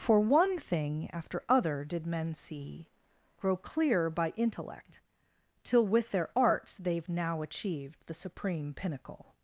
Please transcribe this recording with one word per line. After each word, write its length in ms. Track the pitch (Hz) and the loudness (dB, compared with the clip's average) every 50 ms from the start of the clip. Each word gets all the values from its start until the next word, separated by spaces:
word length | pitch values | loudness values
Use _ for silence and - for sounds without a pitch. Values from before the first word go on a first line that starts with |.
| - | 4
For 120 | - 220 208 | 6 4 4
one 380 | 214 220 269 311 370 392 381 | 6 6 6 6 6 4 2
thing 540 | 330 - - 180 156 147 147 151 156 165 - - | -2 -2 -2 -2 -2 0 -2 -2 -4 -6 -6 -8
after 300 | 170 - - - - - | -10 -8 -6 -8 -8 0
other 380 | - 254 269 180 160 147 139 143 | 2 2 4 4 2 -2 -2 -4
did 220 | 147 175 165 160 | -4 -6 -4 -4
men 260 | 170 170 165 160 165 156 | -4 -4 -2 -4 -4 -6
see 560 | - - - 156 147 139 143 147 156 160 _ _ _ _ _ _ _ _ _ _ | -8 -10 -10 -10 -10 -10 -10 -12 -14 -16 _ _ _ _ _ _ _ _ _ _
Grow 180 | _ - 190 185 | _ 0 0 0
clear 540 | 180 - - - 320 320 302 226 180 165 165 | 0 -4 -6 0 0 2 4 4 4 2 2
by 240 | 160 180 165 165 - | 0 0 0 0 0
intellect, 640 | 214 233 233 - - - - - - - - - - _ _ _ _ _ _ _ _ _ _ _ _ _ | 0 -2 0 0 -4 -8 -10 -10 -14 -16 -20 -20 -20 _ _ _ _ _ _ _ _ _ _ _ _ _
till 220 | - - 240 226 | 2 4 4 4
with 240 | 196 202 233 226 - | 6 2 2 2 2
their 220 | - 185 160 - _ | -2 -2 -2 0 _
arts 440 | 262 254 196 160 - - - - | 4 4 4 4 2 -2 -12 -14
They've 320 | - 175 180 170 170 160 - | -6 -2 -2 -2 -2 -2 -2
now 320 | 170 175 170 165 165 156 | -4 -2 -2 -2 -2 -4
achieved 640 | 151 - - - - 202 170 143 139 139 156 _ _ | -4 -6 -8 -6 -4 -4 -4 -4 -6 -10 -14 _ _
the 80 | - - | -12 -10
supreme 580 | - - 180 _ - - 196 180 160 147 147 | -8 -10 -12 _ -6 -4 -4 -2 -2 -4 -6
pinnacle. 640 | 143 - - 175 151 131 _ - - - - - _ _ | -6 -4 -4 -4 -4 -6 _ -14 -16 -16 -20 -20 _ _